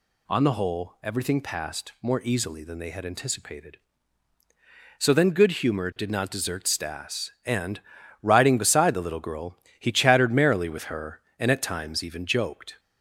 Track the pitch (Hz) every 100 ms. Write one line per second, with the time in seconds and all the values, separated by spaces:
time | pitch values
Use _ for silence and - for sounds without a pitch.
0 | _ _ _ 101 143 107 95 85 90 _
1 | 107 117 123 139 - 90 78 - - _
2 | 117 127 120 120 - 78 80 85 85 85
3 | 90 90 - - - 73 76 - _ _
4 | _ _ _ _ _ _ _ - - _
5 | - 139 185 165 202 165 127 101 90 -
6 | 101 104 95 101 90 92 - - 76 73
7 | - - - _ - 113 87 101 _ -
8 | - _ 104 110 135 123 - 151 175 101
9 | 87 80 82 78 87 - _ _ 123 -
10 | 135 127 123 123 147 101 85 78 - 80
11 | 78 - _ _ 117 135 - 85 78 78
12 | 85 82 90 123 95 - - - _ _